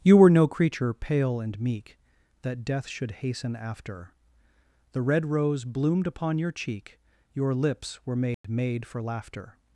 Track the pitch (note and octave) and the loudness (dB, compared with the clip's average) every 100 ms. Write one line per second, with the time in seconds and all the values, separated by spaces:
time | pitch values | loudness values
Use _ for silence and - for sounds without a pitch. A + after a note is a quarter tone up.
0 | F3+ G3 F#3 E3 D#3 - E3 - B2 A2+ | 10 10 10 8 4 2 -2 0 -4 -4
1 | - D3 C3 A#2+ A2 G#2 B2 A2 - _ | -4 -2 -2 -4 -6 -6 -6 -6 -10 _
2 | _ _ _ _ B2+ B2 A2+ C#3 - - | _ _ _ _ -10 -8 -6 -6 -8 -10
3 | A#2+ G2 C3 A#2+ B2 A#2 A2+ G#2+ - F#2 | -10 -8 -8 -6 -8 -8 -10 -12 -14 -16
4 | F2 _ _ _ _ _ _ _ _ C3+ | -18 _ _ _ _ _ _ _ _ -4
5 | B2 D#3 D#3 D3+ D3 C#3+ B2 B2 D3+ F3+ | 0 0 0 -2 0 -2 -6 -2 0 0
6 | F3 - E3 D#3 E3+ - - G#2 - _ | -2 -4 -4 -2 -4 -6 -10 -10 -14 _
7 | _ _ _ C3+ C3+ B2+ D3+ B2+ - - | _ _ _ -4 -2 0 -2 -2 -10 -12
8 | - B2 B2+ A#2+ G#2 A2+ B2+ A#2+ A#2 A#2+ | -6 -4 -2 -4 -6 -4 -2 -4 -8 -10
9 | A2+ A#2 - G#2 G2 _ _ | -8 -10 -12 -18 -18 _ _